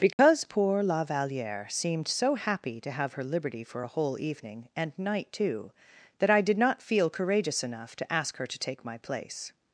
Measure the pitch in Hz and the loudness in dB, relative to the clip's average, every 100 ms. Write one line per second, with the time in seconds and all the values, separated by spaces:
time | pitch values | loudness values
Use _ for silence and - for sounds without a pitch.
0 | 190 - 285 320 - 214 196 196 202 160 | 4 8 8 8 0 2 2 4 2 0
1 | 151 143 139 135 110 101 104 - 170 160 | 0 0 0 -2 -4 -6 -6 -4 -2 -2
2 | 156 - 254 262 - 196 131 117 143 135 | -2 0 0 0 -2 -4 -4 -8 -8 -4
3 | 139 - 131 170 147 113 117 123 120 - | -4 -4 -4 -2 -4 -8 -10 -8 -6 -2
4 | 147 131 156 147 110 110 117 - 160 160 | -2 -2 -6 -6 -10 -14 -10 -6 -6 -4
5 | 190 208 - - 196 110 98 _ - - | -4 -4 -6 -4 -2 -2 -8 _ -20 -20
6 | - _ 202 214 202 208 247 - - 214 | -20 _ 4 6 4 4 2 0 0 2
7 | 165 - 185 208 160 - 127 117 113 - | 2 0 0 2 0 -4 -4 -8 -12 -10
8 | - 165 147 - 127 - - 135 117 113 | -2 -2 -2 -6 -8 -6 -6 -6 -10 -10
9 | - 131 - - - _ _ | -6 -6 -6 -12 -14 _ _